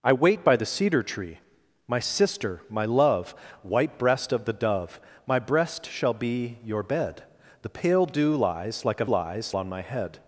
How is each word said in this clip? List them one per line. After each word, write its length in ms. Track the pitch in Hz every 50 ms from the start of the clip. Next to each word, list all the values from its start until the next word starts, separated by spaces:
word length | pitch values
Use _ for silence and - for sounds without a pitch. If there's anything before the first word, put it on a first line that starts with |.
| -
I 100 | 123 135
wait 300 | 127 151 180 214 208 -
by 120 | 156 127
the 100 | 113 110
cedar 380 | - - - 196 202 170 131 107
tree, 360 | - - 107 95 85 80 - _ _ _ _ _ _ _ _ _
My 120 | - 120 123
sister, 600 | - - - - 202 190 - - - 101 90 82 - -
my 160 | 107 107 107
love, 500 | 110 117 131 147 147 117 90 90 - - - - - - -
White 380 | - 92 95 120 147 156 - -
breast 320 | 120 123 127 127 - -
of 140 | 131 113 -
the 80 | 117 110
dove, 460 | - 117 110 101 95 87 85 - - - - - - _
My 100 | - 131
breast 480 | 127 110 98 139 156 170 160 - - -
shall 280 | - - - - 127 117
be 440 | 107 117 120 120 123 120 117 117 110 113
your 180 | 110 107 104 101
bed. 400 | - 135 170 143 87 78 - - - _ _ - - - _
The 80 | - -
pale 360 | _ - - 170 180 185 180
dew 300 | - 120 147 147 151 151
lies 480 | 143 110 90 82 82 90 110 110 - -
Like 160 | 120 104 -
a 60 | 117
lies 480 | 123 110 92 85 82 90 110 110 - -
on 120 | 95 95 95
my 140 | 92 92
head. 380 | - - 135 123 98 82 - - _